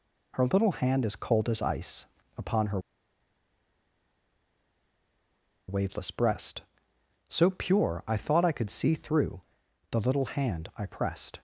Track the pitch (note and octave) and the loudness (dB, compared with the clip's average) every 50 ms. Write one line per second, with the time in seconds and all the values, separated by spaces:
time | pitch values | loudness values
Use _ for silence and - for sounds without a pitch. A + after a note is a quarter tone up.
0 | _ _ _ _ _ _ - - B2+ B2+ - - A#2 - - - C3 B2+ C3 C3+ | _ _ _ _ _ _ 0 0 2 4 4 4 2 2 0 0 0 2 2 2
1 | B2 G#2 - - - - A#2 A2 A2 A#2+ A2+ - - - D#2+ D#2 D#2+ - - - | 2 0 -2 -4 0 2 2 2 4 2 0 0 0 0 -2 -2 -4 -2 -4 -4
2 | - _ _ _ _ _ _ - G2 - - A2 G#2+ G2+ G#2+ F#2+ - _ _ _ | -4 _ _ _ _ _ _ -10 -6 -2 0 0 0 0 -2 -4 -6 _ _ _
3 | _ _ _ _ _ _ _ _ _ _ _ _ _ _ _ _ _ _ _ _ | _ _ _ _ _ _ _ _ _ _ _ _ _ _ _ _ _ _ _ _
4 | _ _ _ _ _ _ _ _ _ _ _ _ _ _ _ _ _ _ _ _ | _ _ _ _ _ _ _ _ _ _ _ _ _ _ _ _ _ _ _ _
5 | _ _ _ _ _ _ _ _ _ _ _ _ _ - F#2+ G2 G2 F#2+ - - | _ _ _ _ _ _ _ _ _ _ _ _ _ -4 -2 0 -2 0 -2 -4
6 | F#2 - - - A#2+ A#2 A2 - - - - - - _ _ _ _ _ _ _ | -4 -4 0 2 2 2 2 0 -4 -6 -6 -10 -16 _ _ _ _ _ _ _
7 | _ _ _ _ _ _ - - E3 F#3+ F#3 - - - F#3 G#3+ D#3+ F#2 E2+ - | _ _ _ _ _ _ 2 4 4 4 2 -2 0 2 2 2 2 0 -2 -4
8 | - - A2+ G#2+ - - D3 E3+ F3 E3+ D3+ - A#2 G2+ - - - C#3 E3 D#3+ | -2 -2 -2 -2 0 2 2 2 2 2 0 -2 -2 0 0 2 2 2 0 0
9 | - - D#3 D#3+ A2 D#2+ - F2+ _ _ _ _ _ _ _ _ _ _ - A#2 | -2 0 2 2 2 0 -4 -10 _ _ _ _ _ _ _ _ _ _ -2 0
10 | G#2 B2 C3 C#3 C3+ - - C#3+ C#3 A#2+ F#2 E2 D#2+ - _ - G2+ - - - | 2 2 2 2 -2 -2 -2 -2 -2 0 -2 -4 -6 -8 _ -8 -8 -8 -4 -4
11 | A#2+ F#2 E2 - - - - - | -4 -4 -4 -6 -10 -12 -10 -14